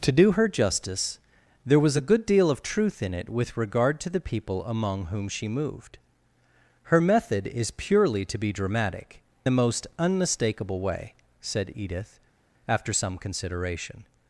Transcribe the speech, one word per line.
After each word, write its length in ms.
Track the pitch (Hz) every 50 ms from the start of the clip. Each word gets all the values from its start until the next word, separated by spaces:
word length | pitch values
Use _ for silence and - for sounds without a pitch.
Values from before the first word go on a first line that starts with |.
To 100 | - -
do 200 | 131 147 185 214
her 160 | 180 220 226
justice, 720 | 214 - - 113 95 - - - 98 92 - - - - _ _ _ _ _ _ _ _ _ _
there 160 | 123 139 147
was 160 | 147 156 135
a 120 | 147 131
good 180 | 131 214 233 220
deal 240 | - 202 196 185 160
of 140 | 135 - -
truth 400 | - - 214 214 202 - - -
in 100 | 92 90
it 160 | 87 - -
with 260 | 113 117 120 - -
regard 440 | 120 113 101 95 117 120 139 151 151
to 80 | - 180
the 100 | 175 180
people 460 | - - 120 107 - - 95 95 85
among 400 | 110 117 113 110 101 95 98 92
whom 240 | 80 104 104 98 98
she 180 | - - 110
moved. 520 | 104 110 135 151 139 92 95 - - - _ _ _ _ _ _ _ _ _ _ _ _ _ _ _ _ _ _
"Her 140 | - 165 165
method 460 | 170 180 208 226 - - 110 98 95
is 240 | - - 120 117 -
purely 560 | - - - - 196 208 208 151 110 98 95
to 140 | - - 104
be 120 | 110 107
dramatic, 720 | 95 - 98 95 104 117 110 95 90 95 - _ - - _ _ _ _ _
the 100 | 131 127
most 320 | 127 123 120 117 - - - _
unmistakable 840 | - 165 180 190 190 180 165 - - 120 110 107 - 110 95 95 92
way," 340 | 95 95 85 - - 107 _ _ _ _ _ _
said 300 | - - - 110 98 - -
Edith, 420 | 113 101 95 85 90 107 _ _ _ _ _ _ _ _ _ _ _ _
after 260 | - 113 107 - -
some 280 | 104 - - 98 90 90
consideration. 880 | - 98 90 - - 90 90 87 90 90 87 82 - - - 104 107 _ _ _ _